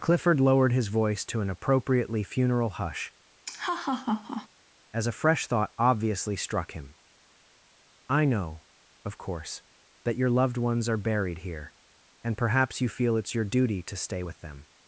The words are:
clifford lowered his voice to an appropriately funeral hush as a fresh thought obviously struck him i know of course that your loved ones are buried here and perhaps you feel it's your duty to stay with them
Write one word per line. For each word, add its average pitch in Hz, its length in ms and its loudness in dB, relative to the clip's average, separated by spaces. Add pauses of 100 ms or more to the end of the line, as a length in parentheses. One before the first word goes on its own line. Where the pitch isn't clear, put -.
clifford 165 380 4
lowered 131 340 6
his 123 140 2
voice 107 380 2
to 113 160 -2
an 98 80 0
appropriately 123 720 0
funeral 123 480 2
hush - 420 -6 (1800)
as 113 160 -2
a 117 40 0
fresh 156 340 0
thought 107 340 0
obviously 110 560 2
struck 92 380 -4
him 69 240 -12 (1120)
i 151 160 2
know 90 380 -2 (420)
of 104 140 -8
course - 420 -8 (420)
that 117 140 -2
your 127 140 2
loved 123 260 2
ones 117 320 0
are 113 80 2
buried 98 420 -2
here 80 360 -10 (480)
and 117 140 -2
perhaps 123 440 0
you 123 80 0
feel 117 280 0
it's 110 160 -4
your 113 120 0
duty 110 360 0
to - 140 -12
stay 92 280 -6
with 87 200 -8
them 73 280 -14 (180)